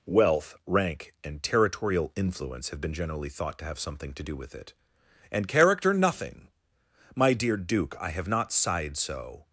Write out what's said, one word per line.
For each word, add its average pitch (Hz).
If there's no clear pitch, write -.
"Wealth, 82
rank, 90
and 76
territorial 98
influence 69
have 71
been 80
generally 78
thought 76
to 78
have 80
something 71
to 78
do 76
with 67
it." -
"And 104
character 190
nothing!" 180
"My 131
dear 113
Duke, 92
I 87
have 85
not 113
sighed 78
so." 62